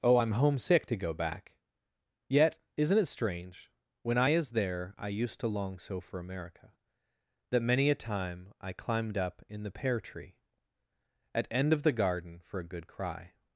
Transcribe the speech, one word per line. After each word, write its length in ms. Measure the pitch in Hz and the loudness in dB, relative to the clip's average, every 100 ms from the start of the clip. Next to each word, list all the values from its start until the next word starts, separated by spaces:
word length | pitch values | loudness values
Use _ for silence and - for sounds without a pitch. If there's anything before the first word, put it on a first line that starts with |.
Oh, 140 | 123 123 | 6 4
I'm 160 | 113 | 4
homesick 540 | 107 147 139 - 170 - | 2 2 2 2 2 2
to 100 | 104 | -4
go 160 | 87 | -2
back. 460 | 80 82 95 - _ _ _ _ _ _ _ _ | -2 -4 -4 -14 _ _ _ _ _ _ _ _
Yet, 320 | 139 160 - _ - | 4 4 2 _ -2
isn't 220 | 151 208 | 2 4
it 80 | 185 | 2
strange, 680 | - 110 87 90 - - _ _ _ | 0 -2 -2 -10 -16 -20 _ _ _
when 140 | 117 120 | 0 2
I 140 | 131 | 4
is 220 | 165 147 | 2 0
there 420 | 117 95 90 90 - | 0 0 -2 -6 -8
I 120 | 104 | -6
used 320 | 101 117 - | -2 -4 -2
to 60 | 117 | -4
long 320 | 104 95 92 | -2 -4 -8
so 220 | - 92 | -8 -8
for 180 | - 92 | -6 -10
America, 540 | 87 92 85 _ - _ _ _ _ _ _ _ _ | -8 -10 -10 _ -20 _ _ _ _ _ _ _ _
that 140 | 123 | 0
many 260 | 117 127 143 | 2 4 4
a 60 | |
time 580 | 143 113 101 92 90 92 - | 2 -2 -2 -2 -6 -14 -10
I 120 | 95 | -10
climbed 440 | - - 113 113 98 | -6 -2 -2 0 -2
up 260 | 90 - - | -2 -4 -14
in 140 | 104 | -8
the 80 | 104 | -8
pear 280 | - 135 120 | -4 -2 -2
tree 400 | - 85 90 _ _ _ _ _ _ _ _ _ _ | -4 -14 -14 _ _ _ _ _ _ _ _ _ _
at 140 | - 113 | -4 -2
end 220 | 123 147 | 0 2
of 100 | 156 | 4
the 100 | 147 | 2
garden 460 | 117 95 90 87 85 | 2 2 0 -6 -18
for 200 | _ 95 | _ -8
a 80 | 85 | -6
good 200 | 87 85 | -10 -10
cry. 460 | - 92 82 90 _ _ | -6 -6 -6 -12 _ _